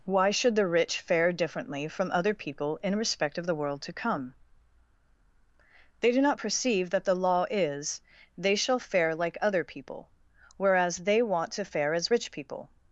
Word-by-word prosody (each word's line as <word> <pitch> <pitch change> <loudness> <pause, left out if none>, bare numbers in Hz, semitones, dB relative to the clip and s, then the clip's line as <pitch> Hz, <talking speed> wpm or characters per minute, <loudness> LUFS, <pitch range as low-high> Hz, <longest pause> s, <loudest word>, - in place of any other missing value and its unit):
Why 195 0 +3
should 235 +3 +3
the 210 -2 +4
rich 170 -2 +1
fare 175 -1 +3
differently 155 -4 -4
from 185 +4 -3
other 195 +4 +1
people 150 -4 -6
in 195 0 -2
respect 180 -9 -1
of 175 - -5
the 175 - 0
world 145 -2 -5
to 175 - -9
come? 160 - -4 1.7
They 235 - +4
do 255 - +2
not 285 0 +3
perceive 210 -3 0
that 190 0 -1
the 190 - +3
law 180 0 +2
is 145 -6 -2 0.4
they 195 +3 +2
shall 255 +5 +2
fare 170 -8 +1
like 170 0 -3
other 190 -5 +2
people, 140 -3 -15 0.5
whereas 180 -2 +2
they 210 +4 +4
want 180 -8 -1
to 205 -2 -5
fare 150 -5 -1
as 170 +6 0
rich 235 0 +1
people. - - -12
180 Hz, 175 wpm, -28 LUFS, 165-205 Hz, 1.7 s, the